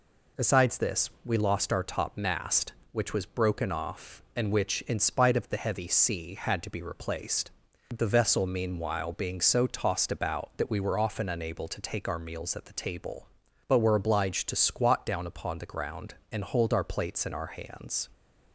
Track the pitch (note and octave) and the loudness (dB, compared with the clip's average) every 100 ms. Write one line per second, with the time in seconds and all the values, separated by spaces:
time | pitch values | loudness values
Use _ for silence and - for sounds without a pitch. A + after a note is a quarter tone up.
0 | _ _ _ - B2 C3+ B2+ - F#2+ F#2+ | _ _ _ -4 4 6 4 2 -2 0
1 | - - A#2+ A2+ G#2 G2 - G2+ F2+ - | -4 -6 -2 2 4 2 2 0 0 -2
2 | F2 - G2 E2+ - - - - - A2+ | -2 -2 -2 -2 0 -2 -2 -10 -6 -4
3 | G#2 G#2 - - A2 - G2+ D#2+ D#2+ - | -2 -2 -4 2 2 2 0 0 -2 -8
4 | - - - - G#2 G#2 F#2+ - - A2 | -16 -20 -8 -2 2 2 2 -2 -2 0
5 | - - B2+ A#2+ - G#2+ A2+ G2 F2+ - | 2 4 4 4 0 -4 -2 -4 0 2
6 | - F#2+ E2 F#2+ - F#2 G2 E2+ E2+ - | 2 0 -6 -6 0 0 -2 -6 -8 -6
7 | - E2 - - - - _ _ _ A#2 | -4 -4 -2 -4 -4 -12 _ _ _ -2
8 | G#2+ A#2+ A2+ A#2 F#2+ F#2 F2+ F2 D#2+ E2 | 4 4 4 2 2 0 -2 -2 -2 -2
9 | D#2+ E2+ F2+ F#2 - B2 B2 - A2 F#2 | -4 -4 -4 2 2 4 2 2 0 0
10 | - F2+ E2 D#2 - - A#2+ G#2 G2 F#2+ | -2 -2 -2 -2 -6 -4 0 0 0 0
11 | A2 - G2 E2+ E2 E2 E2 - - G#2 | 0 0 -4 -2 -4 -4 -6 -6 -6 -4
12 | G2 E2+ E2 E2 E2+ - - - G2+ F2 | -4 -4 -4 -6 -6 -6 -8 -6 -6 -4
13 | - - - _ _ _ - C3 A2+ G#2+ | -8 -10 -14 _ _ _ 2 4 6 4
14 | G2+ G#2 G2 F2+ - - - - A#2+ B2+ | 4 4 2 -2 -2 0 0 2 2 4
15 | - F2+ F2 - F2+ E2+ E2+ E2+ D2 D#2+ | 0 -2 -4 -6 -6 -6 -6 -6 -6 -6
16 | E2+ - _ G#2+ E2+ B2 A2+ G#2 E2+ - | -10 -16 _ -6 0 2 4 2 0 -2
17 | F2 - - D#2+ D#2+ - - - - - | -2 -4 -4 -4 -6 -8 -12 -12 -8 -6
18 | - - _ _ _ | -8 -14 _ _ _